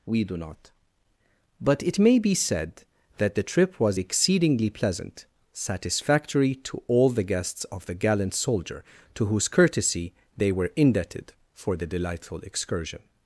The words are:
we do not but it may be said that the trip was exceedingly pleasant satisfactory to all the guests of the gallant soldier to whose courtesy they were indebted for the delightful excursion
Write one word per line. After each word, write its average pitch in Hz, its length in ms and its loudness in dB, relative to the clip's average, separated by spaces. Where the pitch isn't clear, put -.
we 113 180 0
do 92 140 -6
not 80 340 -14
but 143 240 2
it 180 160 -2
may 233 200 6
be 208 140 2
said 82 500 -4
that 104 200 0
the 101 80 0
trip 185 360 0
was 101 200 2
exceedingly 139 720 2
pleasant - 560 -4
satisfactory 135 1000 -2
to - 340 -10
all 123 220 6
the 117 140 0
guests 92 420 -4
of - 220 -12
the 92 80 -8
gallant 101 400 0
soldier - 500 -4
to 113 100 0
whose 101 220 0
courtesy 101 680 0
they 101 140 2
were 90 240 -2
indebted 117 580 2
for - 200 -4
the 87 120 -6
delightful 87 540 -6
excursion 87 580 -8